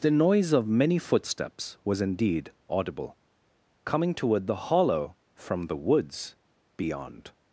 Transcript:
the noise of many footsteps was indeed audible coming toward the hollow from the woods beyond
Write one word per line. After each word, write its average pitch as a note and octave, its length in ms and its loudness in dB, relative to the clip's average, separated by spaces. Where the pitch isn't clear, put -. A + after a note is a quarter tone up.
the D3+ 80 2
noise E3+ 420 4
of B2+ 140 4
many C3 320 2
footsteps - 880 -4
was G2+ 160 0
indeed F#2 480 0
audible E2 500 -4
coming E3 300 0
toward G#2+ 320 0
the G#2+ 80 -2
hollow F#2 600 0
from - 280 -6
the D#2+ 120 -4
woods E2 640 -2
beyond C#2 560 -8